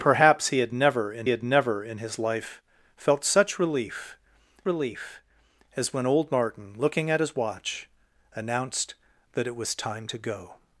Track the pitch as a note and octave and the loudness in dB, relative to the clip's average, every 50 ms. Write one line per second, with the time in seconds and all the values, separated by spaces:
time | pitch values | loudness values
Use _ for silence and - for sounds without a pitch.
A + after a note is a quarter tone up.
0 | - D3 C3 C3 D#3 D#3 D3+ - - - C#3+ C3 A#2+ A2+ A#2+ B2 C#3 C#3+ C3 B2 | 6 6 8 8 8 8 8 6 2 0 2 0 0 0 0 4 4 4 4 2
1 | G#2 G#2 A2 A#2 A2+ B2+ A#2+ A2 A#2 A#2+ C3+ C#3+ C3 B2 G#2+ G2+ G#2 A#2 A2+ G#2 | -2 -2 -6 -2 0 0 0 0 0 4 4 4 4 4 -2 -2 -4 -8 -10 -8
2 | A2+ A2 G#2+ - A2 A2+ A2+ A2+ - - - - _ _ _ _ _ _ _ _ | -8 -8 -6 -2 -2 -2 -2 -2 -6 -8 -16 -18 _ _ _ _ _ _ _ _
3 | - - C#3+ C#3+ - - - G3 G3+ - - - F3+ E3 D3+ C3 A2+ F#2 - - | 2 2 2 2 2 2 4 4 4 4 0 -2 -2 0 0 -2 -4 -4 -8 -12
4 | - - - _ _ _ _ _ _ _ _ _ _ G3 F3 D#3+ C#3+ A#2+ G2+ - | -12 -14 -18 _ _ _ _ _ _ _ _ _ _ -4 -2 -2 -2 -4 -4 -8
5 | - - - - _ _ _ _ _ _ _ _ _ _ _ - B2 - - C3+ | -14 -16 -18 -20 _ _ _ _ _ _ _ _ _ _ _ -4 -4 -4 -4 -2
6 | B2 B2+ C#3 D#3+ D#3 D3+ C#3+ B2+ A#2+ A2 - - G#2 G2 G2+ A2 C3+ D3+ - E3 | 0 2 2 2 2 2 0 0 0 0 -4 -10 -18 -16 -6 -2 -2 0 0 0
7 | D#3 D#3+ D#3 D#3 D#3+ C3+ - C3 A#2 G#2+ F#2+ F#2+ - - - - - _ _ _ | 0 0 0 0 0 -2 -2 -4 -4 -4 -4 -6 -10 -10 -10 -10 -14 _ _ _
8 | _ _ _ _ _ _ - A2+ A2 A2+ A#2+ B2 C3 C3 - - - - - _ | _ _ _ _ _ _ -12 -10 -6 -2 -2 -2 -2 -4 -6 -6 -6 -6 -10 _
9 | _ _ _ _ _ _ _ - A#2+ A#2+ A#2+ A#2 A2 - - - - A#2 G#2+ A2 | _ _ _ _ _ _ _ -4 -4 -4 -4 -6 -6 -6 -6 -6 -6 -6 -8 -8
10 | A2+ - - A2+ G#2+ A2+ G#2+ G2 F2+ - - - _ _ _ _ | -8 -10 -10 -8 -6 -6 -8 -8 -10 -16 -20 -20 _ _ _ _